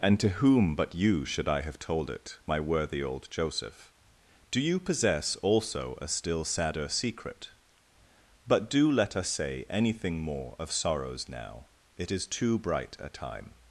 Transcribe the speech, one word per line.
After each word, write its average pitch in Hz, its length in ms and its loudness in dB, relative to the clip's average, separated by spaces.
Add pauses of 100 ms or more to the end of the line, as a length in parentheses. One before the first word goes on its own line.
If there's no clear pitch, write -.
"And 101 160 6
to 110 100 4
whom 110 460 6
but 82 200 0
you 87 300 4
should - 220 -2
I 73 140 2
have 76 160 -8
told 80 320 -2
it, - 380 -10
my 78 120 0
worthy 76 440 0
old 67 260 -6
Joseph? - 640 -6 (560)
Do 123 100 0
you 165 200 0
possess, 113 580 0
also, 87 640 0
a 71 60 -8
still 82 360 -2
sadder 78 460 -2
secret? - 640 -6 (960)
But 110 220 4
do 147 220 6
let 113 240 2
us 92 140 -2
say 67 400 -4
anything 107 500 0
more 69 380 -6
of 80 140 -6
sorrows 67 580 -2
now, 58 380 -12 (300)
it 90 140 -4
is 95 140 -2
too 117 320 0
bright 80 420 -2
a 69 100 -8
time. 55 440 -12 (160)